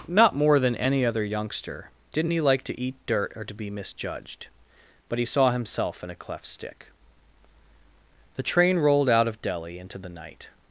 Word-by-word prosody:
Not 210 +5 +6
more 150 0 +5
than 125 -2 +2
any 130 +1 +1
other 115 -2 0
youngster 105 0 -5 0.3
didn't 165 +2 0
he 165 -1 +1
like 135 -3 +3
to - - -6
eat 130 +1 -4
dirt 110 -4 0
or 110 - -8
to 105 - -10
be 105 0 -8
misjudged, 100 -1 -8 0.6
but 120 - -3
he 120 - +1
saw 130 0 +4
himself 120 -2 -1
in - - -8
a - - -9
cleft - - -11
stick. - - -8 1.5
The - - -5
train 180 +1 +4
rolled 145 -4 +4
out 115 0 +5
of 110 -1 -6
Delhi 85 +1 -5
into 90 +1 -9
the 95 -1 -12
night. 85 -2 -12
120 Hz, 185 wpm, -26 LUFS, 105-145 Hz, 1.5 s, Not